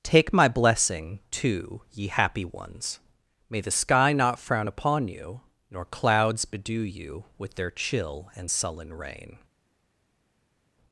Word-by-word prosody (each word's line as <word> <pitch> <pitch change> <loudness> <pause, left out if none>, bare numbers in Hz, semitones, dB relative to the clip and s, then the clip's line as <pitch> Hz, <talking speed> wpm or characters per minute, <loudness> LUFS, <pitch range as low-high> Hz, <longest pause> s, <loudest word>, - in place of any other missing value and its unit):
Take 160 +3 +5
my 175 -6 +8
blessing 110 -7 +2
too, - - -4
ye 100 0 -7
happy 100 +1 0
ones! 85 - -9 0.5
May - - -3
the - - -7
sky 135 +3 +5
not 125 -4 +2
frown 105 -2 -2
upon 125 +5 -1
you 120 +7 -14 0.3
nor 90 -2 -10
clouds 110 +4 +2
bedew 110 +2 -6
you 100 -5 -10
with - - -12
their - - -4
chill 75 +7 -5
and 90 -3 -6
sullen 80 -1 -2
rain! - - -14
110 Hz, 130 wpm, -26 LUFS, 90-120 Hz, 0.5 s, my